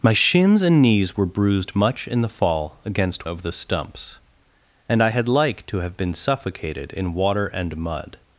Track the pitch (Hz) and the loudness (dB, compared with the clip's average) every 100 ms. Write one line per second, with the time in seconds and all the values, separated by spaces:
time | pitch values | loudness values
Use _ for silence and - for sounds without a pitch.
0 | 117 110 - 180 190 208 180 160 127 107 | 4 2 2 4 4 4 4 6 6 4
1 | 95 - 92 104 101 98 95 98 107 127 | 0 -2 -2 2 2 2 0 0 0 0
2 | - 120 117 - 92 80 76 - - 98 | -4 -2 -2 0 0 0 -4 -10 -6 -2
3 | 92 - 82 85 90 - - 87 71 - | -2 -2 -8 -6 -6 -6 -4 -4 -4 -12
4 | - - _ _ _ _ _ _ - 113 | -14 -16 _ _ _ _ _ _ -2 2
5 | 110 117 117 135 151 - - 98 87 90 | 2 2 2 2 2 -2 -6 -4 -4 -4
6 | 92 82 - 135 - - 82 69 69 - | -4 -2 -2 -2 -4 -6 -8 -8 -10 -6
7 | 92 85 98 101 101 92 87 80 82 78 | -4 0 0 0 -4 -4 -6 -4 -6 -6
8 | - - _ | -10 -18 _